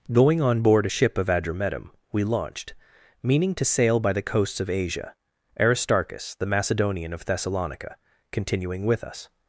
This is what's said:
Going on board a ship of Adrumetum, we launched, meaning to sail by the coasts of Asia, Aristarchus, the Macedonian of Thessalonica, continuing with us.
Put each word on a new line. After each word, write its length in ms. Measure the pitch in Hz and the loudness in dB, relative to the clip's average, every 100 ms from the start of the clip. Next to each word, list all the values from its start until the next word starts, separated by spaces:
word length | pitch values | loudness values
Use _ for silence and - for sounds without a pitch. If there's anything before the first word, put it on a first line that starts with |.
| - | 2
Going 300 | 117 135 165 | 4 6 4
on 200 | 131 117 | 2 4
board 240 | 113 107 | 6 6
a 40 | 101 | 4
ship 300 | - 120 - | 2 2 2
of 100 | 95 | 0
Adrumetum, 640 | 87 82 87 98 67 67 _ _ | 0 -2 -4 -4 -6 -12 _ _
we 120 | 107 | -2
launched, 500 | 104 113 78 - - - _ _ _ _ | 0 -2 -4 -10 -14 -16 _ _ _ _
meaning 320 | 120 143 185 | 2 2 2
to 100 | 185 | 0
sail 340 | 139 - 117 117 | -2 2 4 4
by 120 | 107 | 2
the 100 | 98 | -2
coasts 380 | - 110 98 - | 0 0 0 -2
of 80 | 98 | -4
Asia, 460 | 92 90 - - _ _ _ _ - | -2 -2 -6 -10 _ _ _ _ 0
Aristarchus, 800 | 113 120 - 104 82 - - - | 2 2 2 0 0 -10 -14 -8
the 100 | 98 | -2
Macedonian 680 | 101 - 107 101 92 82 | -2 0 0 0 -2 -6
of 100 | 85 | -8
Thessalonica, 720 | - 92 92 95 85 67 - - _ _ _ | -4 -4 -2 -4 -4 -8 -16 -18 _ _ _
continuing 540 | - 98 98 90 92 104 | -6 -2 -2 -2 -4 0
with 160 | 113 | -2
us. 280 | - - - _ | -4 -14 -18 _